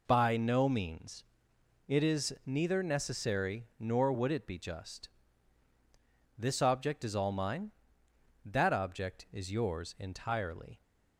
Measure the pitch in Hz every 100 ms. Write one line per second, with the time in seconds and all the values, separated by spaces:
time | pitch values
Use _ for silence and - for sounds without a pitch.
0 | - 120 117 113 113 123 135 123 87 80
1 | - - _ _ _ _ _ _ - 139
2 | 156 156 135 135 - 135 165 190 180 143
3 | - 127 120 98 95 107 117 _ 113 120
4 | 135 120 127 151 - 90 - 82 - -
5 | - _ _ _ _ _ _ _ _ _
6 | _ _ _ - 120 139 131 131 147 151
7 | 117 101 98 98 95 143 214 _ _ _
8 | _ _ _ _ 104 123 185 120 92 -
9 | 92 - - 101 92 104 110 82 85 -
10 | 95 90 - 117 90 82 - 117 _ _
11 | _